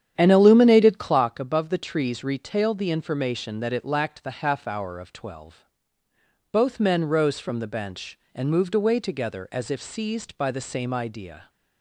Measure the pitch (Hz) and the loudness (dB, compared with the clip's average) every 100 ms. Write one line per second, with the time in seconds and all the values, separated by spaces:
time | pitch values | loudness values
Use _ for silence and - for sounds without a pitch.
0 | _ - 175 190 208 226 240 226 220 - | _ 2 6 8 10 10 8 8 6 2
1 | - 151 120 - 127 156 160 175 - 165 | 0 0 0 -4 -4 -4 -2 -6 -4 -4
2 | 127 120 135 135 - 208 214 202 190 160 | -4 -4 -6 -6 -6 -4 -2 -2 -4 -4
3 | 156 147 127 120 - 107 117 123 131 147 | -4 -4 -2 -4 -8 -6 -4 -4 -4 -4
4 | 151 - 135 123 151 143 - 104 95 87 | -4 -8 -14 -6 -4 -4 -6 -8 -8 -10
5 | 90 - 107 80 78 _ _ _ _ _ | -16 -14 -16 -16 -20 _ _ _ _ _
6 | _ _ _ _ _ 208 254 - 202 175 | _ _ _ _ _ 0 0 0 0 0
7 | 156 160 151 - - 120 110 113 101 90 | 0 0 0 -2 -8 -8 -6 -8 -8 -12
8 | - - _ - 135 165 185 208 208 240 | -16 -20 _ -6 -2 0 0 0 0 -2
9 | 208 135 113 98 92 127 120 139 - - | -4 -6 -8 -8 -8 -8 -6 -8 -8 -10
10 | 214 220 - _ 139 131 - 131 123 127 | -6 -8 -10 _ -6 -6 -8 -8 -6 -6
11 | 120 110 90 78 - _ _ _ | -8 -10 -16 -18 -20 _ _ _